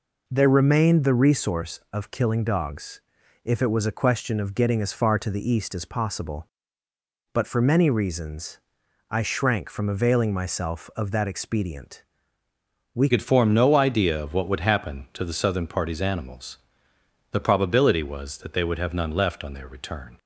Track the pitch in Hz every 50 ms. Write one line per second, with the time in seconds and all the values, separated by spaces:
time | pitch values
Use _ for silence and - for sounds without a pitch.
0 | _ _ _ _ _ _ 127 131 139 135 135 139 135 139 147 151 160 165 170 165
1 | 135 135 127 120 131 143 147 - - 107 87 82 82 - - - _ _ - 107
2 | - _ - - 127 110 110 113 107 113 104 90 78 73 76 80 - - - -
3 | _ _ _ _ _ _ _ _ _ 113 120 - 131 113 110 113 101 107 - -
4 | - 127 120 - - - 113 107 101 98 98 - 120 117 120 110 104 95 - -
5 | 120 110 107 107 - 110 95 101 - 123 123 110 101 - - 87 - _ - 123
6 | 113 101 - - 85 78 73 76 - _ _ _ _ _ _ _ _ _ _ _
7 | _ _ _ _ _ _ _ 120 110 - - 123 120 135 156 175 175 151 120 110
8 | 104 92 82 87 80 78 76 78 - - - _ _ _ _ _ _ _ _ _
9 | _ _ 107 113 107 - - - 139 131 120 101 - - - - 104 104 101 95
10 | 120 120 123 120 117 107 98 92 92 87 - - 87 82 85 82 - - _ -
11 | 110 98 98 107 104 98 92 - - _ 117 107 98 90 76 69 58 _ - -
12 | _ _ _ _ _ _ _ _ _ _ _ _ _ _ _ _ _ _ _ 117
13 | 135 135 123 104 90 - 131 127 117 107 107 113 123 139 151 143 135 139 117 113
14 | 95 85 78 78 76 73 73 92 87 92 98 82 80 110 107 101 - 82 71 69
15 | 65 _ _ - 95 85 80 - - 101 90 92 87 78 - 92 85 82 82 80
16 | 95 98 98 85 - - - - - - - _ _ _ _ _ _ _ _ _
17 | _ _ _ _ _ _ - 110 - - 101 95 98 87 98 127 143 127 90 82
18 | 76 71 73 71 71 71 - - - - - 90 87 85 85 76 87 85 80 87
19 | 82 78 78 92 98 87 - - - 71 69 69 65 65 67 69 - - 85 73
20 | 67 58 58 _ _